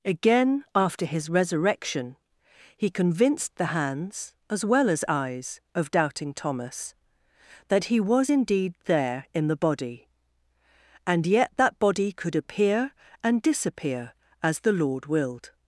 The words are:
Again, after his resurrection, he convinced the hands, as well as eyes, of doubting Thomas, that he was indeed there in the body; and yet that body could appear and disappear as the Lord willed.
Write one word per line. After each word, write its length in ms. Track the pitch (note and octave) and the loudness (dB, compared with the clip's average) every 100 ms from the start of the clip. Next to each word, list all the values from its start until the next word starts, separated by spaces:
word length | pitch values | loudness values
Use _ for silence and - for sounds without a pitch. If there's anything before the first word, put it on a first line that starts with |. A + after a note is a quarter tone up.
Again, 600 | G3+ E3+ A3 A#3+ B3+ C#4 - | -4 0 4 4 4 0 0
after 320 | G3 F#3+ - | 0 0 -2
his 240 | E3+ D#3+ D3+ | -4 -4 0
resurrection, 880 | F3 F3+ D#3+ F#3+ - - D3+ B2 C3 _ _ _ _ - | 0 0 0 0 -2 -6 -6 -8 -14 _ _ _ _ -20
he 140 | _ G#3 | _ -4
convinced 680 | - F3+ E3 B3+ - - - | 2 0 4 2 2 -6 -6
the 100 | E3+ | -4
hands, 680 | E3 C#3+ C3+ F#3+ - - _ _ | -2 -2 -4 -8 -12 -16 _ _
as 160 | G#3 | -6
well 240 | G3+ B3+ B3+ | 0 2 2
as 160 | D#3 - | 0 0
eyes, 540 | D3 C3 B2+ B2+ - _ | -2 -2 -8 -12 -16 _
of 160 | F3 D#3 | -6 0
doubting 420 | F3 D3+ - D3 | 0 0 -4 -10
Thomas, 640 | C#3 D3+ C3 B2 - - _ _ _ _ _ _ - _ | -6 -6 -4 -8 -12 -16 _ _ _ _ _ _ -20 _
that 180 | G3+ | 0
he 140 | F#3+ A#3 | 2 0
was 320 | G3 B3 C4+ | 2 2 4
indeed 460 | C#4+ A#3+ G3 F#3+ - | 2 2 0 0 -6
there 420 | - D#3+ B2+ B2+ - | 0 2 2 -4 -6
in 140 | E3 D3+ | -2 0
the 80 | D#3 | 2
body; 520 | E3 C#3+ B2 A#2+ _ _ _ _ _ _ _ _ _ - | 0 0 -6 -12 _ _ _ _ _ _ _ _ _ -10
and 220 | - F3 E3 | 0 2 4
yet 240 | G#3+ C4 - | 2 2 2
that 220 | C4 - | 2 4
body 340 | G#3 G3 G3+ | 2 2 -2
could 240 | - F3 D#3 | -4 -2 -4
appear 560 | - - G3+ G#3+ C4+ _ - - | -4 0 2 2 -2 _ -20 -4
and 200 | A3+ A#3 | 0 2
disappear 720 | D#4+ D4 G3+ - D3 B2 A#2+ _ _ _ | 2 0 -4 -4 -6 -6 -10 _ _ _
as 200 | D#3+ D#3 | -2 0
the 120 | A3+ | 0
Lord 340 | F#3+ D3 C3 D3 | 2 0 -2 -2
willed. 440 | D#3 C3+ B2 - _ | -2 -2 -6 -18 _